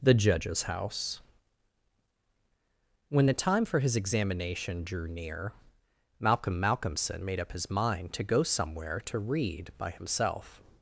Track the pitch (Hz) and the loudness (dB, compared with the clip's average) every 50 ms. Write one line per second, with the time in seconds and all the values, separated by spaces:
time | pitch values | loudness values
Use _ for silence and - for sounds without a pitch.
0 | 131 131 127 110 101 107 87 80 - - 87 - - - 87 90 95 - - - | 8 8 8 8 8 6 4 4 0 -2 -2 -2 -2 -2 -4 -4 -4 -6 -4 -6
1 | - - - - - - _ _ _ _ _ _ _ _ _ _ _ _ _ _ | -6 -6 -8 -10 -14 -20 _ _ _ _ _ _ _ _ _ _ _ _ _ _
2 | _ _ _ _ _ _ _ _ _ _ _ _ _ _ _ _ _ _ _ _ | _ _ _ _ _ _ _ _ _ _ _ _ _ _ _ _ _ _ _ _
3 | _ _ 147 143 139 135 135 - - 185 190 220 233 - - 151 131 131 117 113 | _ _ 4 6 6 6 4 2 2 2 2 2 2 2 2 2 2 2 2 0
4 | 98 98 117 107 104 98 92 87 87 87 90 - - - 87 87 85 - 92 87 | 0 0 0 0 2 0 0 -2 -2 -4 -4 -6 -6 -6 -6 -6 -6 -4 -4 -4
5 | 82 82 82 85 82 80 80 80 90 107 - - - - _ _ _ _ _ _ | -4 -6 -6 -8 -8 -8 -8 -6 -8 -8 -10 -12 -20 -20 _ _ _ _ _ _
6 | _ _ _ _ 110 110 113 - - 101 90 87 95 104 120 - - 92 76 - | _ _ _ _ 2 2 2 2 2 -2 -2 0 2 0 0 0 -2 -4 -2 -2
7 | - - 90 87 92 95 95 90 87 - - 90 - - 98 98 113 117 101 87 | -4 -4 -4 -6 -4 -4 -4 -4 -4 -6 -6 -8 -6 -2 -2 0 0 0 -2 -4
8 | 92 87 - - 104 98 110 127 165 - - - 87 78 80 80 80 80 80 95 | -6 -10 -8 -8 -4 0 0 0 2 2 0 0 -2 -4 -4 -8 -6 -6 -6 -6
9 | - - - 113 101 113 143 165 139 92 80 76 85 - - - 95 90 85 - | -6 -6 -6 -6 -4 -2 -2 -2 -2 -2 -4 -6 -12 -14 -10 -8 -8 -8 -8 -8
10 | 90 - - - 120 95 80 - - - - - - - - _ | -6 -4 0 0 0 0 0 -4 -10 -16 -20 -20 -20 -20 -20 _